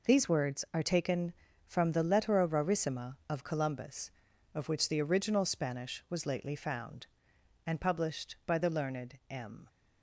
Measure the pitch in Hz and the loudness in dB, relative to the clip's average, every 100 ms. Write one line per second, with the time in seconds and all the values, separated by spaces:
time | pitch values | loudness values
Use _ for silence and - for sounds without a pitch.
0 | - 269 - 160 143 139 - 165 151 180 | 6 6 6 2 2 -2 -4 -2 4 2
1 | 170 175 170 - _ _ _ - 170 160 | 4 -2 -2 -8 _ _ _ 2 2 2
2 | 165 202 220 202 175 151 151 202 143 127 | 4 2 4 2 4 2 2 2 0 -2
3 | 123 135 - 143 - 156 156 135 - - | -8 -12 -6 -6 -2 0 0 -2 -8 -10
4 | - _ _ _ _ 156 147 156 - 151 | -12 _ _ _ _ -8 -4 -2 0 0
5 | 147 190 202 208 185 - 131 123 123 - | 2 2 2 0 0 -2 -4 -4 -8 -12
6 | _ 175 151 127 - 147 156 123 113 123 | _ -6 -2 -4 -4 -6 -4 -6 -8 -14
7 | - _ _ _ _ _ - 160 185 165 | -18 _ _ _ _ _ -6 -2 0 0
8 | 160 - - - - - 175 160 135 131 | -2 -4 -12 -10 -2 0 2 0 -2 -6
9 | 123 - _ 135 110 113 156 _ _ _ | -10 -14 _ -10 -10 -12 -18 _ _ _